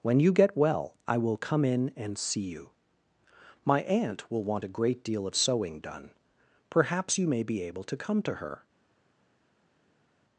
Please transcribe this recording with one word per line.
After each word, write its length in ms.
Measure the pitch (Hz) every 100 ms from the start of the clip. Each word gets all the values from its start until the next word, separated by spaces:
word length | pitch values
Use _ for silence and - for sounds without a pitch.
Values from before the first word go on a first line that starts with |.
When 180 | 117 127
you 140 | 170
get 240 | 185 196 -
well 400 | 151 92 69 _ -
I 120 | 120
will 180 | 117 107
come 260 | - 151
in 280 | 135 123 131
and 220 | 139 104 101
see 300 | - 110 95
you. 240 | 78 - _ _ _ _ _ _ - - -
My 200 | - 143
aunt 460 | - 208 160 95 -
will 120 | 117
want 220 | 101 104
a 140 | 101 101
great 260 | 117 123
deal 240 | - 107 95
of 80 | -
sewing 460 | - 123 90 78
done. 300 | 76 73 69 _ _ _ _ _ _
Perhaps 480 | 165 135 175 - -
you 100 | 175
may 160 | 120
be 180 | 113 107
able 220 | 85 87
to 140 | - 135
come 240 | - 214
to 140 | - 95
her." 280 | 76 69 _ _ _ _ _ _ _ _ _ _ _ _ _ _ _ _ _